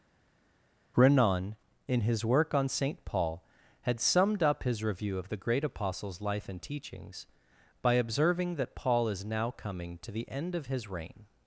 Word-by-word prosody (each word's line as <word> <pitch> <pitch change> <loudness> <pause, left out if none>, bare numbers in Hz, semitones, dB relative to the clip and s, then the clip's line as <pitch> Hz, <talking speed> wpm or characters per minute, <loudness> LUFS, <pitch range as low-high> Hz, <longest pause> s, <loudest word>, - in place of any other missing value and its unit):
Renan, 110 -7 +5 0.3
in 125 -2 +2
his 115 +1 +1
work 140 +8 +3
on 135 -2 +3
Saint 135 +3 -2
Paul, 80 +2 -2 0.4
had 120 -1 -1
summed 190 - +4
up 150 -2 +3
his 120 -5 -1
review 105 -2 -2
of 95 +1 -7
the 105 - -4
great 120 +8 0
Apostle's 100 - -4
life 105 0 -3
and 90 -2 -8
teachings 145 +5 -9 0.5
by 120 -1 +4
observing 165 +10 +2
that 135 -5 -4
Paul 120 -2 +2
is 100 -1 -4
now 110 +2 -1
coming 85 -7 -8
to 115 - -11
the 115 +3 -5
end 170 +6 -5
of 160 -7 -4
his 130 -4 -3
reign. 95 +2 -9
115 Hz, 165 wpm, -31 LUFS, 100-135 Hz, 0.5 s, Renan